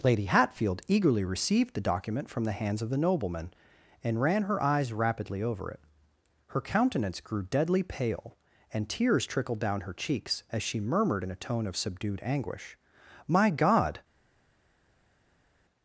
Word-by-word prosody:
Lady 115 -6 +4
Hatfield 100 -2 +3
eagerly 170 - +4
received 205 - +2
the - - -3
document 105 +7 -2
from 115 -3 -3
the 110 - -1
hands 105 +1 -3
of 115 - -4
the 135 - -1
nobleman, 95 - 0 0.5
and 115 0 -1
ran 180 +10 +3
her 205 0 -1
eyes 140 -3 +2
rapidly 110 -2 -2
over 110 -5 -3
it. - - -13 0.7
Her - - -2
countenance 155 - +1
grew 105 -2 -5
deadly 160 - +2
pale, 125 - -5 0.4
and 110 -1 -3
tears 240 -1 +3
trickled 125 -4 -3
down 100 -3 -1
her - - -9
cheeks, - - -2
as 115 -2 -2
she 115 - -2
murmured 125 - +1
in 95 - -5
a - - -8
tone 115 +1 -3
of 90 -3 -6
subdued 100 0 -3
anguish, 130 +1 -4 0.5
"My 190 +7 +6
God! 150 - +4
115 Hz, 155 wpm, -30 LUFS, 100-150 Hz, 0.7 s, My